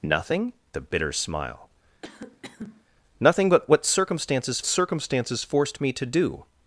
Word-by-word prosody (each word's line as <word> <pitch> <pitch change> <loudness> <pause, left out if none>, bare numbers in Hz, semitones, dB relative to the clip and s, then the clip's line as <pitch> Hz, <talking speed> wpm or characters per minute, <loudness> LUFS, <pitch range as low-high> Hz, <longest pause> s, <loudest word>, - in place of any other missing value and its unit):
"Nothing?" 220 +9 -1 0.2
a - - -9
bitter - - -2
smile. - - -5 1.5
"Nothing 180 +6 +5
but 175 - +4
what 155 - +5
circumstances 145 - 0
circumstances 140 - -1
forced 145 0 -1
me 135 -2 0
to 135 +1 -6
do." 165 +9 -2
150 Hz, 115 wpm, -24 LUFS, 130-180 Hz, 1.5 s, Nothing